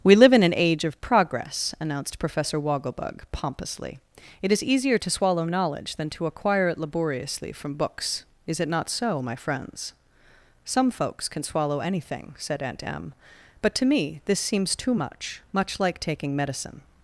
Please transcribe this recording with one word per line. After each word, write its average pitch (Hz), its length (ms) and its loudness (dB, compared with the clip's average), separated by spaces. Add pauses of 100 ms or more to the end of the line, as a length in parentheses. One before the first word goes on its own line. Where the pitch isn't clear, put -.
"We 196 120 12
live 247 180 12
in 233 80 8
an 180 140 6
age 165 280 2
of 156 160 -4
progress," - 800 0
announced 143 380 -4
Professor 156 420 -2
Wogglebug, 143 640 -4 (100)
pompously. - 680 -8 (400)
"It 190 100 0
is 208 120 2
easier 262 340 2
to 180 140 -2
swallow 175 340 0
knowledge 175 500 -4
than 156 160 -6
to - 140 -6
acquire 190 440 0
it 160 100 -4
laboriously 151 720 -4
from 143 240 -8
books. - 500 -4 (220)
Is 160 120 -4
it 170 80 0
not 165 220 -2
so, 196 320 -2
my 120 140 -4
friends?" - 580 -8 (720)
"Some 254 240 2
folks - 400 -4
can 151 140 -6
swallow 147 380 -2
anything," 156 580 -6
said 143 240 -6
Aunt 127 180 -8
Em, 107 320 -8 (480)
"but 214 140 0
to - 100 0
me 160 400 0
this 202 140 0
seems 196 360 0
too 254 200 0
much - 480 -6 (100)
much 190 260 -2
like 180 220 0
taking 147 340 -4
medicine." 143 460 -4 (240)